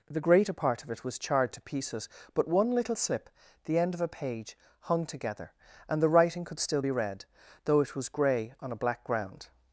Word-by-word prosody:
The 160 +1 -4
greater 180 +5 +6
part 130 -9 -1
of - - -17
it 115 0 -7
was 125 -1 -5
charred 130 -3 +1
to - - -11
pieces, 135 -6 -6 0.2
but - - +1
one 200 +8 +3
little 240 -1 +1
slip, - - -1 0.4
the 160 0 +1
end 175 +2 +2
of 175 - -6
a 170 - +1
page, 125 -9 -8 0.2
hung 165 -1 0
together, 125 -9 -7 0.3
and 155 0 -1
the 160 - +6
writing 170 +1 +6
could 165 -2 -11
still 150 -4 +1
be 135 0 0
read, 105 -6 -3 0.4
though 150 -1 +5
it 140 - -2
was 130 -3 -3
grey 130 -5 0
on 130 - -8
a 115 - -6
black 120 +1 -2
ground. 110 -6 -4
145 Hz, 215 wpm, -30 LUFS, 120-170 Hz, 0.4 s, greater